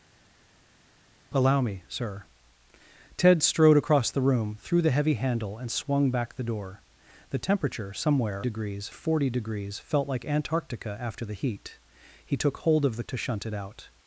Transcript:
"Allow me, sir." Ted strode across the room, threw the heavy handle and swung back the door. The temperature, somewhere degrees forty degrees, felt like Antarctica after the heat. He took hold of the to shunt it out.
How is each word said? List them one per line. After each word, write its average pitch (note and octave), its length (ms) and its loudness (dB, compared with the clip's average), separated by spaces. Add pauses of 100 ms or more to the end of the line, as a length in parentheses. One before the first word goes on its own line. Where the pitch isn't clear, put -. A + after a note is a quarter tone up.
(1300)
"Allow C3+ 280 4
me, G2 260 -4
sir." G2 360 -8 (920)
Ted F3 240 6
strode D#3 360 6
across C#3 340 4
the C#3 100 0
room, A#2 400 2
threw E3+ 220 2
the D#3 80 4
heavy C#3+ 240 2
handle A2 420 -2
and A#2+ 140 -8
swung C#3+ 400 0
back A#2+ 240 -2
the B2+ 80 -6
door. G#2 400 -6 (480)
The C3 80 -2
temperature, B2 520 -2
somewhere A2 540 0
degrees G#2 520 -4
forty D3 380 -2
degrees, G#2 480 -6
felt C#3+ 280 -2
like C3 180 -4
Antarctica D3 760 -4
after A#2 260 -6
the G#2 80 -8
heat. - 460 -6 (440)
He C3 140 -4
took C#3 200 0
hold D#3 280 2
of A2+ 120 0
the A#2 80 -6
to - 100 -8
shunt A2+ 300 -6
it G#2+ 80 -6
out. G2+ 360 -10 (160)